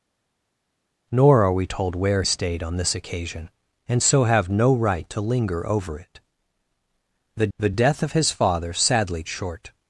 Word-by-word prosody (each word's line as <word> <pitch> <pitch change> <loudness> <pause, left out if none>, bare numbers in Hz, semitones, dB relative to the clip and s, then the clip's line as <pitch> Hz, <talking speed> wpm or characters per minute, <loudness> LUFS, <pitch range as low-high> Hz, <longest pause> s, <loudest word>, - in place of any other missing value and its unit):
Nor 130 0 +6
are 95 -2 +2
we 95 0 -2
told 90 -2 -5
where 100 +1 0
stayed 85 -2 -1
on 80 +1 -7
this 90 -2 0
occasion, 85 -2 -9 0.4
and 120 0 0
so 140 -3 +5
have 110 -5 +2
no 110 +7 +3
right 110 -10 -1
to 110 - -6
linger 105 -6 -3
over 90 -8 -4
it. - - -23 1.2
The 110 -1 0
the 105 -2 0
death 125 +11 +1
of 150 -3 -3
his 160 -3 +3
father 85 0 -1
sadly 90 -5 +1
short. 90 -4 -9
100 Hz, 160 wpm, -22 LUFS, 85-115 Hz, 1.2 s, Nor